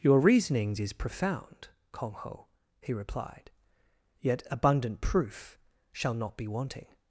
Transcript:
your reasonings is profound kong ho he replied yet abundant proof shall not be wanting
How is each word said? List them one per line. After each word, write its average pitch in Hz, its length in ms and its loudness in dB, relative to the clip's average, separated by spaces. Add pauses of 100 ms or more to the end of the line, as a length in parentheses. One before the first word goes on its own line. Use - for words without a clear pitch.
your 139 180 6
reasonings 135 600 4
is 104 140 -4
profound - 760 -6 (220)
kong 113 220 -8
ho - 340 -14 (340)
he - 100 -8
replied - 600 -8 (680)
yet 127 300 0
abundant 127 500 2
proof - 600 -2 (320)
shall 123 240 -4
not 113 220 -6
be 110 100 -8
wanting 120 400 -8 (220)